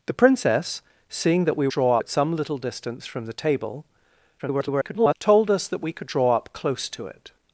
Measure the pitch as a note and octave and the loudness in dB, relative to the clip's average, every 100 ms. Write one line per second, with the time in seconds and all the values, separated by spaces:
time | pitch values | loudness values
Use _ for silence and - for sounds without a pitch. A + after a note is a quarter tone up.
0 | - - B3+ C4 B2 A2+ F3 - _ _ | -8 4 6 6 2 0 -2 -12 _ _
1 | _ - E3 F3 E3 C#3+ C#3 D3 B2+ A#2 | _ -2 2 4 2 2 0 2 2 2
2 | - - D3 E3 D3+ C#3 B2+ - A#2+ A#2+ | 2 0 0 -2 -4 -4 -6 -6 -10 -10
3 | - C3 A2+ - D#3+ C3+ A2 B2+ - _ | -10 -10 -10 -4 -2 -2 -4 -10 -16 _
4 | _ _ _ _ - C#3 C#3 C#3 - F#3+ | _ _ _ _ -4 -4 -2 -2 -4 2
5 | A3+ - - G#3+ G#3+ G3 - F3+ D#3+ - | 2 2 4 4 4 -2 -2 -6 -6 -8
6 | C3+ C#3+ B2+ A2+ - - D3+ B2 - - | -4 0 2 2 -2 -6 -4 -4 -8 -10
7 | G2 - - _ _ | -12 -14 -20 _ _